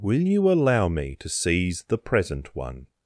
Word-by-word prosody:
Will 115 +9 +1
you 195 +1 +3
allow 130 - +3
me 70 -5 -5
to - - -12
seize 90 0 -1
the - - -3
present 70 -1 -3
one 65 +1 -11
90 Hz, 175 wpm, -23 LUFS, -, -, you